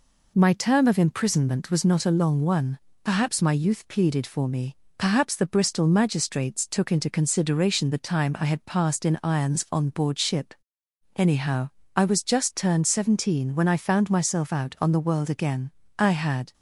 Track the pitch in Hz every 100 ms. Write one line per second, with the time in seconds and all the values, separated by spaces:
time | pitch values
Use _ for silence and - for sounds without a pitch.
0 | _ _ _ 190 185 180 220 269 254 190
1 | 165 - 220 156 131 127 - 175 180 175
2 | 185 170 165 147 151 180 131 135 - _
3 | - 190 254 - 160 147 165 220 - -
4 | 170 139 131 - 131 127 127 - - -
5 | 190 220 285 - 175 202 190 - 160 185
6 | 226 170 - 143 131 - - - 190 165
7 | 151 - 151 - 156 151 190 - 143 143
8 | - 170 143 147 147 156 - 185 160 147
9 | 165 160 165 156 139 143 - 160 143 151
10 | 147 143 - 165 - - _ _ _ _
11 | _ - 180 139 143 131 135 _ - -
12 | 190 202 - 247 - - 190 165 160 -
13 | 208 214 208 147 131 143 175 170 - 190
14 | 202 190 165 175 151 156 131 - 160 165
15 | 160 160 151 147 156 131 131 - - -
16 | 208 160 160 131 127 _